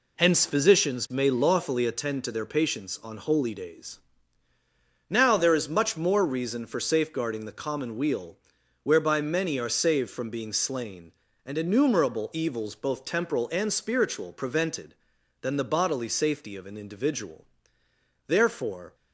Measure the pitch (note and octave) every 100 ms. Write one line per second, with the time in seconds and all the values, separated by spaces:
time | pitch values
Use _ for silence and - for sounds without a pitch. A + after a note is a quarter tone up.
0 | _ - F3 E3+ - C#3+ D3 G3 D3+ B2+
1 | - C3 C#3 B2 D3 F3+ E3 B2 A#2+ -
2 | C#3+ C#3 B2+ A2 G#2+ D3+ D#3 - F#2+ -
3 | A2+ G#2+ - D#3 A#2+ G2 F2+ E2 - -
4 | _ _ _ _ _ _ _ _ _ _
5 | _ G3 C4 G#3 E3+ D#3+ C3 F3 A3 D#3+
6 | E3+ G3+ F3 C3 B2 A#2 A2+ B2 - D#3+
7 | D#3 C3+ A#2 A2 G#2+ - D3+ D3 B2 A2
8 | D3 A2+ F2 - _ _ _ _ C3+ D#3+
9 | D#3 D3+ D3+ F3 F#3+ C3+ A#2+ - E3+ D3+
10 | A#2+ - A2+ A#2 A2 G#2 - C3 A2+ F#2
11 | E2 _ _ _ - D3 E3 A3 C#4+ G3
12 | C3+ A2 G#2+ D#3+ D#3+ A#2+ G#2+ - C#3 B2+
13 | - F3 F3 C3 A#2 E3+ G#3+ - - B3
14 | G#3+ - F2+ - C3 D3+ E3 - D#2 _
15 | _ _ _ _ C3 C#3+ A#2+ D#3+ F3+ C#3
16 | A#2 - D3+ D3 G#2+ G2 F#2+ G#2 G2+ G2
17 | C#3 C3+ G2 D#2+ _ _ _ _ _ _
18 | _ _ - F3 A3+ - A#2+ F2+ F2 _
19 | _